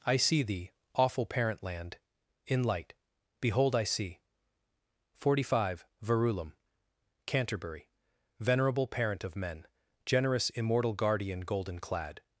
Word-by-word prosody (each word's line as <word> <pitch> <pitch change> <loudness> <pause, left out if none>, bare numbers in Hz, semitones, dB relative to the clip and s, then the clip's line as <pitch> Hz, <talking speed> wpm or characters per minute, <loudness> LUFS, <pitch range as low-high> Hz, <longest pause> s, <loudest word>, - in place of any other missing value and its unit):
I 125 +1 +4
see 150 +4 +6
thee, 95 -7 -4 0.2
awful 130 -1 +3
Parent 115 -4 0
Land, 85 -2 -8 0.5
in 130 -1 +2
light, 100 -9 -2 0.4
behold 130 +2 +3
I 115 - +3
see! 95 -4 -2 0.9
Forty 140 -3 +2
five 95 -7 +1 0.2
Verulam! 115 -7 +1 0.7
Canterbury! 105 - -2 0.5
venerable 130 +3 +3
parent 115 -4 -2
of 95 -3 -7
men, 85 -5 -7 0.4
Generous 130 -3 +3
immortal 115 0 +1
Guardian 100 -3 0
golden 95 -1 -4
clad! - - -6
110 Hz, 115 wpm, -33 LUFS, 95-125 Hz, 0.9 s, see